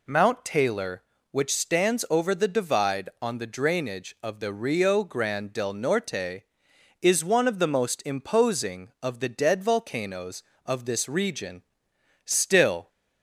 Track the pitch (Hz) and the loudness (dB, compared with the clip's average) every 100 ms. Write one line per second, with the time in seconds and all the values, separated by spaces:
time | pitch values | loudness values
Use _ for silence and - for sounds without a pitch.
0 | - 147 202 247 - 160 131 101 95 90 | 0 4 4 2 -2 2 2 0 -4 -8
1 | _ _ _ 131 143 - - 170 208 240 | _ _ _ -2 -2 -2 0 2 2 0
2 | - 160 170 190 208 220 170 117 101 98 | 0 0 0 0 0 -2 0 2 2 -2
3 | 95 _ 117 117 117 113 147 180 131 95 | -8 _ -6 -6 -8 0 0 0 -2 -8
4 | 92 - 113 107 107 101 123 165 190 202 | -12 -10 -10 -6 -6 -4 -2 2 4 2
5 | 185 127 110 104 104 110 98 101 127 214 | 0 -2 -2 -2 -6 -4 -4 -2 0 0
6 | - 101 90 92 _ _ _ _ _ _ | -2 -4 -4 -8 _ _ _ _ _ _
7 | 180 175 165 233 247 196 165 139 123 - | 2 2 2 2 2 0 0 2 0 -4
8 | 147 135 - 220 240 156 104 90 92 _ | -6 -8 0 4 4 2 -4 -6 -14 _
9 | 127 120 127 117 147 190 202 226 226 120 | -8 -4 -6 0 2 2 2 0 -2 -6
10 | 101 92 90 92 _ _ - 131 120 117 | -6 -6 -10 -12 _ _ -6 -4 -2 -4
11 | - 160 202 139 92 92 _ _ _ _ | -2 -2 -2 -4 -10 -12 _ _ _ _
12 | _ _ - - - 190 127 85 - _ | _ _ -4 -2 4 6 6 2 -8 _
13 | _ _ | _ _